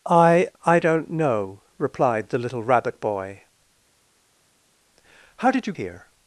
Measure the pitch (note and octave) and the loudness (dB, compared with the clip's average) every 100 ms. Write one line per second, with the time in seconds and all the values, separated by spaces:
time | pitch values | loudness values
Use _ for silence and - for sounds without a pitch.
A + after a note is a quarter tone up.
0 | - E3+ E3+ E3+ - _ - E3+ E3 D#3+ | 4 4 6 4 0 _ 2 2 2 0
1 | - E3 D3+ A2 G2 G2 _ _ C#3+ - | -2 -2 0 -2 -4 -12 _ _ -8 0
2 | C3+ A2 G#2+ C3+ A#2+ B2 A2 A#2+ A#2+ - | 0 0 -4 -6 -6 -8 0 0 0 -6
3 | A2+ G2+ F#2+ G2 _ _ _ _ _ _ | -6 -4 -8 -14 _ _ _ _ _ _
4 | _ _ _ _ _ _ _ _ _ _ | _ _ _ _ _ _ _ _ _ _
5 | _ - _ - B3 C4 A3+ E3 F#2+ F2 | _ -20 _ -2 0 0 -6 -8 -10 -12
6 | - _ | -20 _